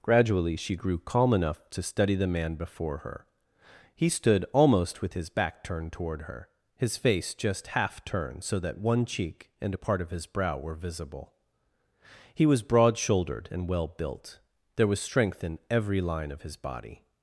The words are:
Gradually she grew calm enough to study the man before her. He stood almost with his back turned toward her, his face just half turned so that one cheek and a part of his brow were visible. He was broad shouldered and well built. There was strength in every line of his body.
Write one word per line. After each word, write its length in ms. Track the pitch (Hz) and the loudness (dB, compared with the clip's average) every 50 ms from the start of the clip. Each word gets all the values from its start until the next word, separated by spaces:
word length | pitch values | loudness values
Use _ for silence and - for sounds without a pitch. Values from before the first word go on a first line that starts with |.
Gradually 540 | - - 117 120 120 110 104 90 85 85 82 | 4 6 6 6 6 6 4 2 2 0 -2
she 200 | 82 - - 95 | -4 -4 -4 -6
grew 220 | 82 - 95 90 | -2 0 -2 -2
calm 360 | 82 _ - - 120 127 127 117 | -2 _ 0 2 4 4 6 4
enough 360 | 95 85 78 78 - _ _ | 4 4 2 0 -4 _ _
to 120 | - - 90 | -10 -8 -8
study 320 | - - - 101 98 101 | -4 0 0 2 2 2
the 120 | 95 98 | 0 0
man 280 | 92 90 85 82 80 82 | 0 0 0 -2 -2 -4
before 440 | 76 85 - - - 87 78 71 - | -6 -8 -10 -8 -6 -6 -6 -6 -8
her. 280 | - - - - _ _ _ _ _ _ _ _ _ - - - - _ _ | -10 -12 -14 -14 _ _ _ _ _ _ _ _ _ -20 -20 -20 -20 _ _
He 140 | _ 165 170 | _ 0 0
stood 360 | - - - 120 107 95 87 - - | 0 2 4 4 4 4 2 2 4
almost 480 | 135 151 147 117 90 87 - - - | 6 6 8 6 6 4 0 -4 -6
with 120 | - 92 - | -6 -6 -4
his 160 | 95 82 - | -6 -8 -4
back 340 | _ 107 98 80 - _ - | _ -2 -2 -2 -4 _ -10
turned 280 | - 90 82 80 80 | -8 -8 -6 -6 -8
toward 320 | - - 87 82 78 73 73 | -8 -8 -6 -6 -6 -8 -10
her, 260 | - 64 58 - _ _ _ _ _ _ | -12 -14 -14 -16 _ _ _ _ _ _
his 220 | _ 131 110 - | _ -4 -4 -4
face 380 | - - 131 101 87 - - - | 0 2 2 2 2 -2 -6 -8
just 320 | - - 107 95 - - | -4 -2 -2 -2 -4 -8
half 360 | - - 123 104 95 - - _ | -6 -2 -2 -2 -2 -6 -10 _
turned 400 | - - 95 76 64 60 87 - | -6 -4 -4 -4 -4 -8 -10 -6
so 160 | - 107 95 | -4 -4 -2
that 200 | 87 85 - 87 | -2 -4 -6 -2
one 260 | 104 113 117 120 120 | 0 0 2 2 0
cheek 460 | - - - 95 78 - _ - _ _ _ | -2 -2 -4 -4 -6 -6 _ -20 _ _ _
and 120 | - 101 | -6 -6
a 80 | 95 - | -6 -4
part 220 | - - 104 90 | -2 -2 -2 -2
of 100 | 87 82 | -2 -6
his 160 | 87 85 80 | -8 -10 -10
brow 300 | - - 98 95 87 73 | -8 -4 -2 -2 -2 -2
were 180 | 67 71 80 80 | -4 -6 -8 -10
visible. 580 | 80 82 87 85 - 82 69 71 69 69 _ _ _ _ _ _ _ _ _ _ _ _ _ _ _ _ - - - - _ _ | -8 -8 -8 -8 -8 -10 -10 -10 -14 -14 _ _ _ _ _ _ _ _ _ _ _ _ _ _ _ _ -20 -20 -20 -20 _ _
He 120 | - 156 | 2 4
was 180 | 151 143 123 104 | 6 6 4 2
broad 340 | - 117 117 117 120 107 | 4 6 6 6 6 4
shouldered 520 | - - - 107 92 87 80 64 55 - - | 2 0 2 2 2 2 -2 -6 -10 -10 -8
and 180 | - 90 90 87 | -6 -6 -4 -2
well 200 | 90 87 82 78 | -2 -2 -2 -4
built. 500 | - - 82 71 64 - - - - _ _ _ _ _ _ _ _ | -6 -6 -6 -6 -6 -10 -14 -20 -20 _ _ _ _ _ _ _ _
There 100 | - 113 | 2 2
was 140 | 101 101 - | 2 2 -2
strength 420 | - - - 139 113 95 87 - - | -4 -2 2 2 2 2 0 -4 -8
in 160 | 85 80 - _ _ | -8 -8 -10 _ _
every 320 | 117 117 107 101 98 95 | -2 0 0 0 -2 0
line 300 | 90 87 80 80 78 73 | 0 0 -2 -4 -4 -6
of 120 | 71 76 - | -8 -10 -12
his 120 | 78 69 | -14 -14
body. 480 | _ - 69 64 60 53 55 - - _ _ _ _ | _ -10 -10 -10 -10 -12 -14 -18 -18 _ _ _ _